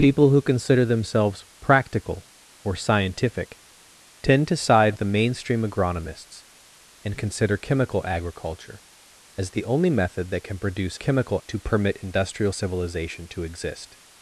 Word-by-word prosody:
People 140 0 +7
who 140 0 +7
consider 130 -1 +3
themselves 110 -3 0
"practical" 135 -2 +2 0.4
or - - -3
scientific 95 -4 -1 0.6
tend 140 +3 +5
to 175 - +1
side 110 -6 +5
the 110 - -4
mainstream 115 +3 0
agronomists 90 -6 -4 0.6
and 105 -1 -5
consider 105 0 0
chemical 135 0 -1
agriculture 85 -2 -7 0.5
as 95 -1 -5
the - - -4
only 140 +10 +2
method 90 - -1
that 90 - -3
can 100 -3 -9
produce 95 -1 -4
chemical 135 -3 -1
to 110 - -6
permit 100 -2 0
industrial 95 +1 -2
civilization 90 -3 -5
to 90 -1 -8
exist. 85 +1 -10
105 Hz, 130 wpm, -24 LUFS, 90-125 Hz, 0.6 s, People